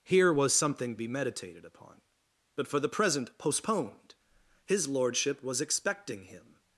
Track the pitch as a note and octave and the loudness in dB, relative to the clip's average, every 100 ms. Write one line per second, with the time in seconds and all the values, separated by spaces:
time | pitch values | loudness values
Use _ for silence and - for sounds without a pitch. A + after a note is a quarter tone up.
0 | - F#3 F#3 D3 C#3 - D3+ C3+ B2 A2+ | 4 6 6 6 4 4 2 0 -6 -6
1 | A2+ C3+ B2+ - F#2 E2+ E2+ - - - | -6 -2 -4 -6 -14 -16 -20 -20 -20 -20
2 | _ _ _ _ _ - C3+ C#3+ C3+ - | _ _ _ _ _ -8 -2 -2 -2 2
3 | G#3 C#3+ A#2+ _ D#3 - - G#3 G#2+ - | 2 2 -4 _ -2 -2 -2 -4 -4 -12
4 | _ - _ _ _ _ - G3 C#3+ C3+ | _ -20 _ _ _ _ -2 -2 0 2
5 | B2 A#2+ C#3 C#3 B2+ B2+ D3 - G3+ G3 | 2 0 -2 -4 -4 -4 -2 -2 -2 -4
6 | - G#2 F2+ F#2 - _ _ | -8 -12 -14 -20 -20 _ _